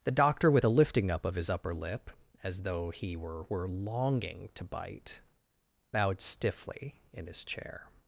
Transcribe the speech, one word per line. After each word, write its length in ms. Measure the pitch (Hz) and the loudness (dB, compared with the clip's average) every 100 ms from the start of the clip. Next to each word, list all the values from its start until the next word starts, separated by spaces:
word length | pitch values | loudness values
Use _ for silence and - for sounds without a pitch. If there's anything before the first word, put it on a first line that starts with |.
The 80 | - | 0
doctor, 380 | 135 143 143 165 | 4 4 6 6
with 160 | 139 | 8
a 60 | 113 | 6
lifting 420 | 120 151 - 98 | 6 6 4 2
up 140 | 85 | 0
of 100 | 92 | -2
his 140 | 90 82 | -2 -2
upper 260 | 92 85 | -2 -2
lip, 360 | 82 82 107 - - _ _ | -4 -4 -6 -10 -20 _ _
as 200 | 98 92 | -8 -4
though 260 | 95 87 85 | -4 -2 -4
he 280 | - 95 85 | -6 -6 -6
were 260 | 82 82 78 | -8 -10 -4
were 180 | 95 92 | -4 -2
longing 800 | 92 101 117 135 131 92 82 92 | -4 -4 -2 0 0 -2 -8 -12
to 80 | - | -12
bite, 560 | 87 80 90 - - - _ _ _ _ _ _ _ | -8 -8 -8 -10 -12 -12 _ _ _ _ _ _ _
bowed 300 | 107 98 98 | 0 2 0
stiffly 800 | - - 113 - - - 139 - _ | -2 0 -2 -2 -12 -10 -12 -14 _
in 160 | - 90 | -14 -8
his 160 | - | -8
chair. 460 | - - - - - - | -6 -8 -10 -14 -18 -20